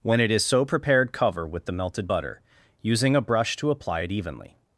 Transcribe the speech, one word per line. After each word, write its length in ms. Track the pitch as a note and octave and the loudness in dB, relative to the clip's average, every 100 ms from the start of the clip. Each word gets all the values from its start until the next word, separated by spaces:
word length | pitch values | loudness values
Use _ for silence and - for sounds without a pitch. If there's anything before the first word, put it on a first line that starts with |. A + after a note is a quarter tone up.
When 160 | A2+ A#2 | 2 2
it 120 | A2+ | 4
is 120 | G#2+ | 2
so 220 | - B2+ | 2 2
prepared 480 | C#3 D#3+ D3 C3 B2+ | 2 -2 2 2 2
cover 320 | - A#2+ E2+ | 0 0 0
with 220 | D#2+ E2+ - | -6 -6 -6
the 80 | |
melted 360 | F2+ F#2 - F#2 | -4 -4 -4 -2
butter, 360 | F2+ C#2+ - _ _ _ _ | -2 -4 -12 _ _ _ _
using 340 | G#2+ A2+ C3 C#3 | -2 2 2 2
a 40 | |
brush 360 | A#2 A2+ A#2 - | 2 0 0 -2
to 140 | D3 | -2
apply 300 | C#3 - E2 | -2 -4 -4
it 120 | F2 | -4
evenly. 480 | G2+ E2+ B1 - _ _ | -4 -6 -12 -18 _ _